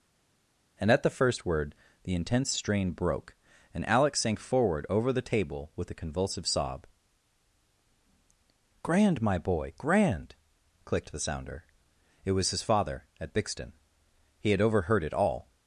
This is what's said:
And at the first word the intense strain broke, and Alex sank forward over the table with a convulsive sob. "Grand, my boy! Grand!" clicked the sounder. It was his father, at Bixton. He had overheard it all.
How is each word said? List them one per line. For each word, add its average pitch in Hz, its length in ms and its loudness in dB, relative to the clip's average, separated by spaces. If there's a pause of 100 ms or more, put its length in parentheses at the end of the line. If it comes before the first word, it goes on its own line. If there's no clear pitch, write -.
(800)
And 101 100 2
at 135 120 6
the 160 80 2
first - 360 0
word 76 280 0 (300)
the 92 100 -2
intense 120 360 0
strain 98 420 0
broke, 80 420 -4 (400)
and 82 140 -6
Alex 135 320 2
sank 110 200 -2
forward 98 480 0
over 113 240 0
the 123 100 0
table 73 540 -4
with 87 140 -6
a - 60 -10
convulsive 85 500 -4
sob. 67 400 -4 (2000)
"Grand, 185 380 4
my 101 180 2
boy! 78 380 -2
Grand!" 165 600 0 (480)
clicked - 280 -4
the 76 80 -8
sounder. 67 440 -8 (600)
It 95 80 0
was 95 200 0
his 92 100 -4
father, 80 440 0 (140)
at 80 140 -10
Bixton. 65 380 -4 (680)
He 104 120 2
had 98 100 4
overheard 107 420 2
it 73 100 -6
all. 78 340 0 (180)